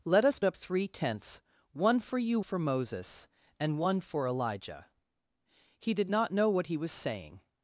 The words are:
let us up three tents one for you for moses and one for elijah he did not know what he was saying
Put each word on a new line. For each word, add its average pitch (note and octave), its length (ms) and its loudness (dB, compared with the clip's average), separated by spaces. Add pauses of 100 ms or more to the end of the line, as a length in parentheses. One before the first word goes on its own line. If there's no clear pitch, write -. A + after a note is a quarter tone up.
let F#3+ 220 6
us C#4 200 2
up F#3 120 2
three F#3 340 -2
tents - 540 -4 (300)
one G#3+ 280 4
for B3+ 180 -4
you A#3 220 0
for F#3+ 180 -4
moses C3 720 -4 (300)
and D3+ 200 -2
one F#3 220 2
for C#3+ 260 -2
elijah G#2+ 600 -4 (920)
he A3+ 160 -2
did F#3 160 0
not A3 220 2
know G#3 180 4
what F#3 160 2
he E3 100 -2
was D#3+ 160 -4
saying F#2+ 480 -6 (240)